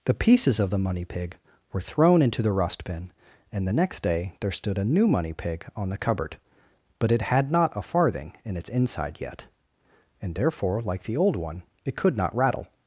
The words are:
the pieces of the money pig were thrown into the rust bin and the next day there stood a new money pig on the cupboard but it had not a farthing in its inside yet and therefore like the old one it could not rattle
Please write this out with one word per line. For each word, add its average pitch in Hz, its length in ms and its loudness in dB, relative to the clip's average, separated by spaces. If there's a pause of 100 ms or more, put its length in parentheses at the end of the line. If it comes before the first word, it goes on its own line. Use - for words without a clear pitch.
the 120 100 2
pieces 220 440 4
of 98 120 2
the 101 80 0
money 90 260 -2
pig 90 320 -8 (340)
were 95 80 -4
thrown 165 440 4
into 120 180 0
the 107 100 2
rust 95 320 0
bin 87 280 -8 (400)
and 95 160 -2
the 95 60 0
next 165 300 0
day 90 380 0
there 101 120 -2
stood 98 260 -4
a 98 80 0
new 185 240 2
money 85 240 0
pig 82 320 -6 (100)
on 101 140 -4
the 98 80 -4
cupboard - 400 -2 (640)
but 110 100 2
it 113 120 4
had 135 280 2
not 170 260 2
a 101 60 -4
farthing 92 600 0
in 98 120 -6
its 82 140 -6
inside 95 500 0
yet - 260 -10 (760)
and 87 140 -6
therefore 107 460 -2
like 92 200 -4
the 113 140 -4
old 170 200 0
one 82 280 -8 (200)
it 135 120 -6
could 175 200 0
not 98 200 0
rattle 127 320 0 (200)